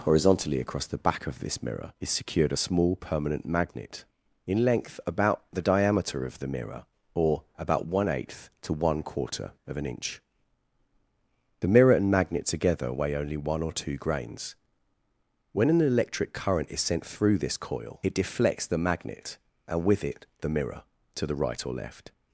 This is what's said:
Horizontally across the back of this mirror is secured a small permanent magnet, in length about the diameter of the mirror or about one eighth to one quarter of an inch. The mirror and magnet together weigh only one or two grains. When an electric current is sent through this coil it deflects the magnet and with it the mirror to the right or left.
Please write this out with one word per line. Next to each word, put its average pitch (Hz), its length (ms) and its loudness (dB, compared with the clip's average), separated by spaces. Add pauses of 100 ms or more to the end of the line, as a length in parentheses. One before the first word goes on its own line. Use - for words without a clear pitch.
Horizontally 78 540 4
across 65 280 -6
the 69 100 -6
back - 300 0
of 73 100 -8
this - 240 -8
mirror 55 380 -8
is 71 100 -6
secured - 420 0
a 71 60 -2
small 87 400 2
permanent 76 500 -4
magnet, 82 600 -4 (420)
in 101 160 2
length - 420 0
about 101 460 0
the 90 100 -4
diameter 98 640 2
of 64 140 -10
the 67 80 -6
mirror 60 380 -8 (280)
or 80 300 2 (140)
about 80 280 0
one 95 220 0
eighth - 420 -6 (120)
to - 100 -6
one 78 320 2
quarter - 480 -6 (160)
of 69 80 -8
an 73 100 -4
inch. - 360 -8 (1400)
The 87 80 0
mirror 123 240 10
and 98 180 6
magnet 87 360 2
together 78 480 0
weigh 71 200 -2
only 73 220 -4
one 76 260 -2
or 80 120 -4
two 71 240 -6
grains. 69 580 -6 (960)
When 113 180 2
an 165 120 6
electric 127 500 0
current 85 400 0
is - 80 -4
sent - 260 -2
through 104 360 2
this - 180 -2
coil 57 460 -8
it 95 100 0
deflects - 540 0
the 85 100 -2
magnet 80 640 -4 (280)
and 85 160 -2
with 95 220 2
it - 220 -8 (140)
the 76 80 -4
mirror 71 340 -4 (320)
to - 100 -4
the 73 120 -2
right 67 280 -4
or 62 80 -4
left. 58 380 -10 (220)